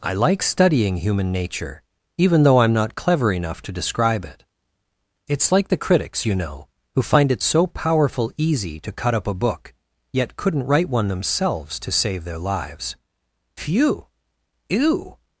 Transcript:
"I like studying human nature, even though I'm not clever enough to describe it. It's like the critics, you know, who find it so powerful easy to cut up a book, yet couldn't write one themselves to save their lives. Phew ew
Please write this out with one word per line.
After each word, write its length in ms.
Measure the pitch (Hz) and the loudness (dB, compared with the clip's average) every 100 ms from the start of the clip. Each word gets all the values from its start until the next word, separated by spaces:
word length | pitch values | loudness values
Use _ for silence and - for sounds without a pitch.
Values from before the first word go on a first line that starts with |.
"I 100 | 85 | -4
like 280 | 95 123 190 | 0 2 2
studying 560 | - - 180 143 104 90 | -2 2 4 4 0 0
human 340 | 95 101 95 | 0 0 0
nature, 520 | 92 87 - - - _ _ _ - | -2 -4 -6 -10 -12 _ _ _ 0
even 240 | 180 165 | 4 6
though 200 | 143 127 | 8 6
I'm 120 | 113 | 6
not 220 | 113 107 | 4 0
clever 360 | - - 170 117 | -2 0 2 2
enough 300 | 92 85 82 | 0 -4 -6
to 140 | - 90 | -8 -6
describe 480 | - - 117 110 | -6 -2 0 0
it. 180 | 78 - _ _ _ _ _ _ _ _ - | -6 -16 _ _ _ _ _ _ _ _ -6
It's 240 | 143 - | -4 2
like 160 | 196 196 | 2 2
the 100 | 190 | -2
critics, 480 | - 175 - - | 2 2 2 -4
you 80 | 110 | -2
know, 360 | 95 80 67 - _ _ | -2 -2 -8 -16 _ _
who 80 | - | -4
find 280 | - 147 143 | 2 4 4
it 120 | 123 | 0
so 240 | - 156 175 | 2 2 0
powerful 640 | - 160 160 143 - 113 | -2 -2 2 2 0 -4
easy 440 | - 160 139 92 78 | -2 -2 -2 -4 -8
to 120 | - | -10
cut 220 | - 123 | -4 -2
up 140 | 113 104 | 0 -2
a 100 | 92 | -2
book, 380 | 120 - - _ _ _ _ | -2 -2 -12 _ _ _ _
yet 260 | 127 123 - | -4 -4 -2
couldn't 280 | 190 156 | -2 -2
write 240 | 127 147 175 | 0 0 2
one 180 | 123 101 | -2 -2
themselves 720 | 92 - - 185 90 73 - | -2 -4 -2 -2 -4 -8 -10
to 100 | - | -6
save 320 | - - 92 | -4 -2 -4
their 160 | 82 82 | -8 -6
lives. 560 | 92 95 76 78 - - _ _ _ _ _ | -4 -4 -6 -10 -12 -14 _ _ _ _ _
Phew 520 | - - 190 294 87 - _ _ _ _ _ _ | -12 -2 2 2 0 -8 _ _ _ _ _ _
ew 500 | 202 311 269 - - _ _ | 0 0 0 -6 -20 _ _